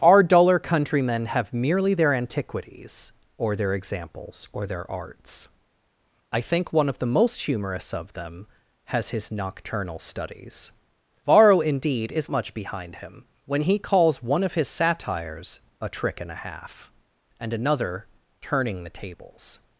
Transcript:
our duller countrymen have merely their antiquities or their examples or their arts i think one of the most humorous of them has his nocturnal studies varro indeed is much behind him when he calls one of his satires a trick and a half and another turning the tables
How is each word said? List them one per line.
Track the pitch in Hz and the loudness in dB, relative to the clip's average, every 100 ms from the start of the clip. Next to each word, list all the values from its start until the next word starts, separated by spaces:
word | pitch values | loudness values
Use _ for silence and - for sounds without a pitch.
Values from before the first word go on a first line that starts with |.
our | 160 202 | 10 8
duller | 180 175 180 180 | 8 8 8 4
countrymen | - 165 143 147 127 117 113 | 2 0 2 2 2 0 0
have | 131 107 | -2 -2
merely | 120 131 185 190 | -2 0 2 2
their | 180 156 | 2 2
antiquities | 131 120 - - 101 - 101 113 - - _ _ - | 2 -2 -4 -4 -8 -8 -16 -8 -6 -6 _ _ -4
or | 113 | -2
their | 104 101 | 0 -2
examples | 98 - 95 85 - - - - | -2 -4 -6 -8 -12 -12 -10 -10
or | 110 | -8
their | 98 90 - | -6 -6 -6
arts | 92 85 - - - - _ _ _ _ _ _ _ _ | -8 -10 -14 -10 -10 -10 _ _ _ _ _ _ _ _
i | 120 | -4
think | - 170 180 | 0 -2 2
one | 156 143 | 2 2
of | - | 0
the | |
most | 120 135 233 - | 0 2 2 0
humorous | - 117 98 92 - | -2 -2 -2 -4 -4
of | 87 82 | -6 -8
them | - 85 85 104 _ _ _ | -12 -12 -12 -18 _ _ _
has | - 123 110 | -4 -4 -2
his | 113 - | -4 -4
nocturnal | 104 95 - - 107 90 82 | -4 -6 -8 -8 -6 -6 -8
studies | - - 82 - - - - _ _ _ _ _ | -6 -6 -8 -10 -10 -8 -8 _ _ _ _ _
varro | - 175 220 185 | 6 8 8 6
indeed | 156 139 151 123 113 | 4 0 0 -2 -2
is | 160 147 | -4 -2
much | 139 - | -2 -2
behind | - 98 98 87 - | -8 -8 -8 -10 -12
him | 87 101 _ _ - | -14 -16 _ _ -4
when | 139 | -2
he | 156 202 | 2 0
calls | - 190 165 147 | 2 4 4 2
one | 117 156 | -2 0
of | 190 | 0
his | 170 139 | 0 0
satires | - 165 165 - 85 82 78 80 - _ _ | 2 2 0 -2 -4 -6 -6 -6 -6 _ _
a | 107 | -8
trick | - 101 - | -2 -4 -4
and | 87 | -10
a | 82 | -8
half | 92 82 - - - _ _ _ _ _ | -10 -12 -14 -18 -20 _ _ _ _ _
and | 113 | -6
another | 110 131 143 98 92 - _ _ _ | -2 0 0 -2 -6 -12 _ _ _
turning | - 139 123 92 | -4 -2 -2 -4
the | 87 | -10
tables | - - - - - - - _ | -12 -12 -14 -18 -12 -10 -10 _